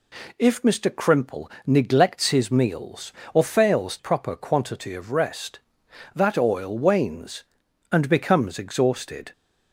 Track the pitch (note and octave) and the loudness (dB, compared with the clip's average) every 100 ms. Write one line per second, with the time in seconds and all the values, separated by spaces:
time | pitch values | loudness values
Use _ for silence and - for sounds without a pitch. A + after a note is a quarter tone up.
0 | _ - - - B3 A#3+ A#3 G3 F#3+ - | _ -20 -20 2 2 4 0 2 -4 -2
1 | - D3+ B2+ D2+ D#2 - - C#3 A#2 C3 | 2 2 0 -10 -14 -10 2 2 4 4
2 | F3+ - - C#3+ A2+ B2+ A#2+ D#2+ - - | 4 2 0 0 2 2 0 -2 -14 -14
3 | - - - D#3+ D#3 - A3 C#3+ F#2 - | -18 -18 -2 0 2 2 4 2 -2 -10
4 | - D#3+ - E2+ - D3 B2+ A2+ - F2+ | -4 -4 -4 -10 -2 -2 -2 -10 -10 -12
5 | F#2 C#3+ D3 - - - _ _ _ - | -6 -4 -4 -6 -14 -16 _ _ _ -20
6 | - D#3 G3 E3+ A#2+ F#2 F#2+ A2 D#3 G3+ | -16 -2 0 2 0 0 -6 -2 0 2
7 | A2 D#2 E2 - _ _ _ _ _ E3+ | -2 -6 -14 -18 _ _ _ _ _ 0
8 | C#3 D#3+ - F3+ G#2+ - F#2 - B2+ B2 | 2 0 4 2 2 -6 -8 0 0 0
9 | - C#2 C#2+ _ _ _ _ | -10 -14 -16 _ _ _ _